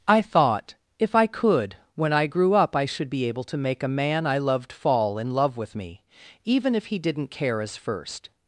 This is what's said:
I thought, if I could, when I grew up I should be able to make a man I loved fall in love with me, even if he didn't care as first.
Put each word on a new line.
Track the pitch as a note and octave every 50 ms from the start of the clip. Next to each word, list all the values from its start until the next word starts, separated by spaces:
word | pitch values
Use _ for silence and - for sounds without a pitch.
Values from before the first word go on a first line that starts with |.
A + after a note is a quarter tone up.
| _
I | - G#3 A3
thought, | G#3 - - F3 D3 B2+ G#2+ G2+ _ - - _ _ _ _ _
if | A3+ G#3 -
I | A3+ A3+
could, | A3 - - - A3+ F#3 C3 G#2+ G2 - - _ _ _
when | - D#3 D3+ D3
I | D3 D3+
grew | D3 C#3 F3 F3+ F#3 G3+
up | G#3 F3+ - -
I | C#3+ C#3
should | C3+ - - D#3+ C3
be | C#3 C3+ B2+
able | A#2 A#2 B2+ B2
to | - -
make | D3 C3+ C3 C3 _ -
a |
man | C3 C3+ C#3 C#3 D3 D#3 D#3+ D#3+
I | D3 C3
loved | C#3+ C#3 C3+ C3 B2+ B2 -
fall | - - - D#3 C3 A#2 A2 G#2 G2+
in | G#2+ A2+ B2+ B2+
love | C3+ C#3 C#3+ B2
with | A#2+ A2 - -
me, | A2 F#2+ E2+ F2+ - _ _ _ - - - - _ _
even | A3 B3 C4+ A3+ C4+ A#3+
if | G#3+ -
he | - G#3+ F#3
didn't | D#3 E3 D3+ D3 C#3+ -
care | - - D3+ B2+ A#2 A2
as | G#2+ G#2 -
first. | - _ - G#2+ F2 - - - - - - _ _ _